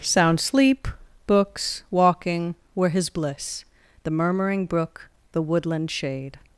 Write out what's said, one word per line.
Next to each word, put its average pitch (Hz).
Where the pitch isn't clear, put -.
Sound 165
sleep, 269
books, -
walking, 175
were 185
his 165
bliss, -
The 160
murmuring 185
brook, 165
the 165
woodland 160
shade. 135